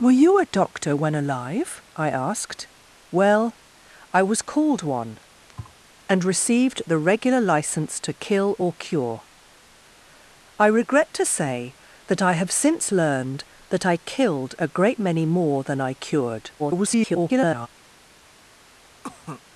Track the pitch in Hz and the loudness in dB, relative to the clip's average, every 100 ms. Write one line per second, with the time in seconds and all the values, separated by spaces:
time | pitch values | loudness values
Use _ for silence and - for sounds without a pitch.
0 | 240 254 320 392 339 196 - - - 143 | 6 6 6 6 2 0 -2 -2 -2 0
1 | 156 151 143 131 120 196 359 - - - | 0 0 -2 -4 -4 -6 -6 -10 -16 -4
2 | 156 131 135 214 - - - - - - | -2 -2 -4 -4 -8 -12 -16 -20 -20 -20
3 | - 170 202 208 226 - _ _ - - | -4 2 4 4 0 -6 _ _ -20 -20
4 | - 180 190 220 - 294 302 262 156 123 | -2 0 2 -2 -2 0 0 0 -2 -4
5 | 113 110 - - - - - - - - | -6 -12 -20 -20 -20 -18 -18 -20 -20 -20
6 | - 190 180 180 - 240 254 - - 160 | -2 0 2 -2 2 2 2 -2 -2 0
7 | 160 220 254 254 202 151 - - 151 - | 2 2 2 2 2 0 0 -4 -6 -6
8 | - - - 196 196 202 180 - - 165 | -10 -10 -2 0 0 0 -2 -4 -4 -2
9 | 120 113 - - - - - - - - | -2 -6 -14 -20 -20 -20 -20 -20 -20 -20
10 | - - - - - - 208 220 233 277 | -20 -20 -20 -20 -20 2 4 4 2 0
11 | 330 - 359 - 147 123 123 - - - | 0 -2 -4 -2 -4 -4 -8 -14 -20 -20
12 | - 196 185 170 185 - 285 330 - 190 | -4 0 2 0 -2 0 0 0 0 0
13 | 156 135 131 139 - - - 185 190 175 | 2 0 -4 -8 -12 -20 -6 -2 0 0
14 | - - 247 143 131 - 156 - 202 262 | -4 -2 0 0 -6 -4 -4 2 0 2
15 | 190 165 160 175 160 139 135 139 131 131 | -2 0 0 2 2 0 -2 -4 -4 -6
16 | - 151 120 110 - - 147 175 202 233 | -2 -2 -2 -6 -12 -6 -4 0 0 0
17 | 220 175 170 254 175 135 117 _ - - | 2 0 2 2 2 -2 -8 _ -20 -20
18 | - - - - - - - - - - | -20 -20 -20 -20 -20 -20 -20 -20 -20 -20
19 | - - - 135 - | -20 -16 -16 -16 -18